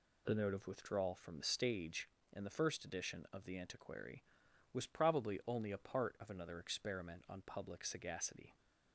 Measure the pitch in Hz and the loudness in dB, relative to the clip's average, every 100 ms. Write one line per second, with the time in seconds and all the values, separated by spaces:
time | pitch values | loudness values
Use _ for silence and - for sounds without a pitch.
0 | _ _ - 107 104 98 95 - - 101 | _ _ 2 4 4 2 -2 -6 0 4
1 | 92 92 - 78 - - 123 107 82 - | 4 0 -8 -4 0 4 4 4 0 -4
2 | - _ _ - 101 - 160 - - 92 | -6 _ _ -6 -4 4 2 2 -2 -2
3 | - 92 - 98 95 92 90 - - - | -2 -4 -8 -8 -4 -4 -4 -8 -6 -6
4 | 53 - - - - - - 127 - - | -6 -10 -16 -20 -20 -20 -6 -4 -4 6
5 | 160 156 107 98 - 120 107 101 - 135 | 6 6 2 0 0 0 0 -2 0 2
6 | 117 - 107 95 85 85 - - 107 92 | 2 -2 -8 -6 -4 -6 -4 -2 -2 -2
7 | 87 85 - 98 - - 92 87 - 90 | -4 -8 -8 -10 -4 -4 -4 -4 -4 -2
8 | 85 85 - - - - _ _ _ | -4 -2 -4 -6 -16 -20 _ _ _